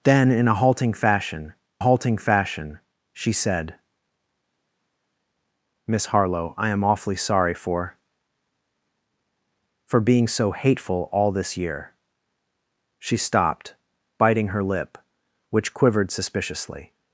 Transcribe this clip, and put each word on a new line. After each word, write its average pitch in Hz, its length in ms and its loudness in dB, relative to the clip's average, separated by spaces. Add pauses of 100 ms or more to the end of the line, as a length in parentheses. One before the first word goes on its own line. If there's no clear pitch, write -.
Then 135 280 6
in 120 160 2
a 110 80 4
halting 123 380 2
fashion 90 600 0 (260)
halting 123 380 2
fashion 98 600 -2 (340)
she - 200 -4
said: 85 420 -4 (2000)
"Miss 110 200 -2
Harlowe, 90 500 0
I 107 120 -2
am 101 140 -2
awfully 101 340 0
sorry 92 360 0
for 87 440 -6 (1900)
for 123 140 2
being 117 280 2
so 107 240 -2
hateful 92 600 -2
all 101 200 2
this 95 260 -4
year." 82 360 -8 (1040)
She - 180 -4
stopped, - 580 -2 (420)
biting 110 320 4
her 101 140 -4
lip, 95 340 -4 (520)
which - 240 -2
quivered 107 380 2
suspiciously. - 840 -8 (200)